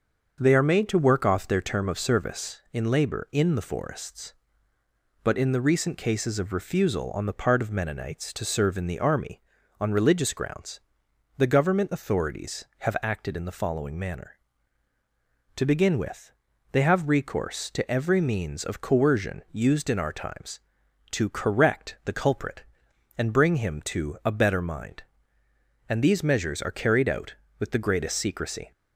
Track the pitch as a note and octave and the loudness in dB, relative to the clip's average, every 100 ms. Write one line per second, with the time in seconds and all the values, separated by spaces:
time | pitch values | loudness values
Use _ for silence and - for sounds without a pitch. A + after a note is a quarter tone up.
0 | _ _ _ _ C3 C3+ D3 F#3 G#3+ F#3 | _ _ _ _ 6 6 6 2 2 4
1 | C3+ C3 G#2+ F#2+ - F#2+ - G#2 G2 E2+ | 4 4 4 2 2 -2 0 -2 -2 -2
2 | - A#2 - - - - _ A#2+ A2+ C3+ | 2 0 0 -10 -12 -14 _ -4 0 0
3 | C#3+ - - C#3 E3+ C3+ - B1+ G1+ - | 0 -2 -4 0 2 0 -2 -6 -6 -12
4 | - - - _ _ _ _ _ _ _ | -14 -14 -20 _ _ _ _ _ _ _
5 | _ _ - - C3 B2+ C3+ E3+ - - | _ _ -2 2 2 2 2 2 -2 -4
6 | A#2+ A2 A#2+ G#2+ F#2+ F#2 - F3+ F#3+ F#2 | -2 -2 -2 -4 -4 -4 -2 0 2 0
7 | B1+ - G#2 - - B2 G#2+ G#2 E2 C#2 | -4 -4 -4 -2 2 2 0 -4 -4 -6
8 | B1+ - - - G#2 - G2 F#2 F2 F2 | -10 -10 -12 -10 -4 0 2 0 -4 -2
9 | C#3+ D3 - - _ _ _ _ G#2+ G#2 | 0 0 -4 -14 _ _ _ _ 0 4
10 | A2+ F3 C3+ - - - - - _ _ | 4 4 0 -4 -8 -8 -16 -18 _ _
11 | _ _ _ - C3 C#3 D#3+ F#3+ G3+ E3 | _ _ _ -2 4 4 4 0 0 -6
12 | - G2 D#2 C2 - - - _ - G2+ | 0 0 0 -4 -12 -12 -16 _ -4 -2
13 | A2 G#2+ - F2 F2 - F#2 D#2+ C#2+ D#2+ | -4 -4 -6 -6 -8 -4 -4 -4 -6 -6
14 | F#2+ D#2 - _ _ _ _ _ _ _ | -6 -8 -14 _ _ _ _ _ _ _
15 | _ _ _ _ _ - C3+ D3+ F#3+ C#3 | _ _ _ _ _ -2 0 4 4 2
16 | D2+ - - _ _ _ _ C3 C#3+ F#3 | -2 -8 -18 _ _ _ _ 2 4 4
17 | D3 D3 C#3 - - - - - - B2+ | 4 0 2 -4 -4 -8 -8 -6 -2 -2
18 | D#3+ F#3 D3+ G2+ D#2+ D2 - - - B2+ | 2 2 2 0 -2 -6 -6 -8 2 4
19 | C#3+ B2 - - - - A#2+ D3 - G#2 | 4 2 -2 -10 -10 0 2 2 0 -2
20 | D#2 - - - - - _ _ _ _ | -4 -6 -10 -12 -16 -18 _ _ _ _
21 | _ - G#2+ - A2+ G#2 D3+ - - - | _ -2 -2 0 0 4 2 2 -14 -10
22 | - - C#3 C3 - - - _ _ _ | -8 0 0 0 -6 -12 -20 _ _ _
23 | _ - A2+ A#2+ D#3+ D#3+ G#2+ D2+ - F2 | _ -4 0 4 4 2 -2 -4 -6 -4
24 | D2 - A2+ G#2+ G#2+ F#2 F2 D2 G#1 - | -4 -2 -4 2 2 2 -2 -6 -12 -16
25 | - _ _ _ _ _ _ _ _ A2+ | -20 _ _ _ _ _ _ _ _ 2
26 | D3 G3 D3+ C3 E2 C#2+ - - A2+ A#2 | 4 4 2 0 0 -6 -6 -2 2 4
27 | C3 A#1+ - - _ _ G#2+ A#2 G#2+ F#2 | 2 -2 -8 -18 _ _ -4 -2 0 0
28 | - - G#2+ - - - - _ _ | -2 -2 -4 -4 -8 -8 -12 _ _